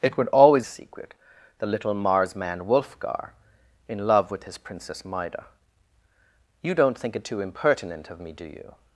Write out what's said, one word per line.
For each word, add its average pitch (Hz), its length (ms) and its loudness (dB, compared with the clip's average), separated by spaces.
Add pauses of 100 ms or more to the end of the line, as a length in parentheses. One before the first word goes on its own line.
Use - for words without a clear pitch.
It - 160 0
would 127 120 0
always 135 360 8
secret - 540 -16 (440)
the 104 80 -4
little 104 280 -2
Mars 95 400 2
man 90 320 -6
Wolfgar - 640 -2 (580)
in 104 180 -6
love 101 240 4
with 98 120 -8
his - 160 -16
Princess - 480 -14
Maida. 92 400 -8 (1120)
You 175 140 -4
don't 135 240 4
think 117 180 -6
it 104 80 -6
too 104 160 -6
impertinent 92 680 -2
of 85 100 -14
me 82 120 -12
do 82 120 -14
you? - 320 -18 (180)